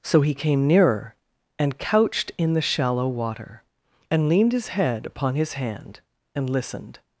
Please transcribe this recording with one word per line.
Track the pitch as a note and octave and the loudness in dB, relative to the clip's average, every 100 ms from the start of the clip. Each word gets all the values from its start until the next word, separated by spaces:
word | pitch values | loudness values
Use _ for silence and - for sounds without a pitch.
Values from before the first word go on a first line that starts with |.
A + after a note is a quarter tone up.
So | - D#3+ | 4 4
he | D3 | 4
came | C#3+ D3+ C#3 C#3 | 0 0 2 4
nearer, | F3+ E3 G#2+ A2 _ _ _ _ - | 6 4 2 -6 _ _ _ _ -2
and | D3 - | -2 -2
couched | - G#3+ F#3 - - - | 0 2 2 -2 -6 -2
in | E3 | 0
the | D#3+ | 0
shallow | D3+ - B2+ B2 C3 | -2 -2 0 0 -2
water, | B2 A2+ G#2+ - A#2 _ _ _ _ _ | -2 -6 -6 -12 -18 _ _ _ _ _
and | D#3+ D3+ | 0 4
leaned | F3 A3+ | 4 4
his | B3 - | 2 -4
head | F#3+ D3 A2+ | -2 0 -2
upon | A#2 - C3+ | -6 -4 -2
his | C#3 D#3 | 0 -4
hand | C#3 B2 G#2 - - _ _ _ | -4 -6 -6 -12 -20 _ _ _
and | C#3+ C3 | -6 -2
listened. | C3 - - G#2+ - _ _ | -2 -4 -10 -12 -18 _ _